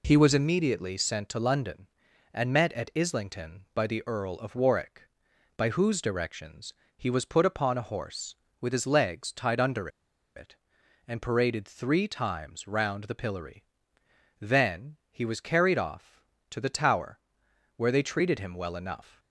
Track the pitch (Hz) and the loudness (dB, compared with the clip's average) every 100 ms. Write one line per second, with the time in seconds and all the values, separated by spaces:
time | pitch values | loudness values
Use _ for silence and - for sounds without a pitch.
0 | - 147 147 143 147 180 156 95 92 95 | 6 8 8 6 2 2 0 0 -4 -4
1 | - 110 101 117 117 139 120 - 98 _ | -2 -4 -4 -2 0 0 -2 -10 -20 _
2 | _ _ _ - 123 139 165 120 117 156 | _ _ _ -4 2 2 2 0 -4 -2
3 | 170 127 98 - 80 95 - - 110 110 | -2 -2 -6 -10 -12 -14 -8 -4 -2 -2
4 | - 110 95 87 113 120 131 107 - - | -4 -4 -4 -6 -8 2 4 2 -2 -18
5 | _ _ _ _ _ - 113 151 208 202 | _ _ _ _ _ -2 -2 2 2 2
6 | 110 90 82 - 78 78 - _ _ _ | -2 -2 -6 -8 -16 -16 -18 _ _ _
7 | 123 123 - 160 180 - 135 123 110 98 | 0 0 2 4 4 2 0 0 -4 -6
8 | 71 - - - _ _ 123 127 131 147 | -6 -10 -12 -14 _ _ -2 -2 2 4
9 | 104 85 - - 123 117 131 113 85 _ | 2 -4 -12 -4 -2 2 0 0 -8 _
10 | _ _ _ - - _ _ _ _ _ | _ _ _ -20 -20 _ _ _ _ _
11 | - 117 - 117 123 113 98 - 123 165 | -10 -8 0 2 2 0 -8 -8 0 0
12 | 208 - 113 85 76 - - 107 107 101 | 0 -4 -4 -4 -10 -16 -4 0 0 -2
13 | 104 117 120 98 73 - _ _ _ _ | -8 -4 -4 -4 -10 -16 _ _ _ _
14 | _ _ _ _ 104 135 117 85 139 151 | _ _ _ _ 2 4 4 0 -12 -18
15 | _ - 117 110 - 165 185 156 82 87 | _ -6 -4 -4 0 2 4 2 -2 -6
16 | _ _ _ _ _ - 127 - 147 98 | _ _ _ _ _ -6 -4 2 2 2
17 | 69 - _ _ _ _ _ - 117 131 | -2 -14 _ _ _ _ _ -2 2 2
18 | 143 - 175 143 98 87 87 87 92 87 | 2 0 0 0 -4 -6 -6 -4 -6 -8
19 | - _ _ | -12 _ _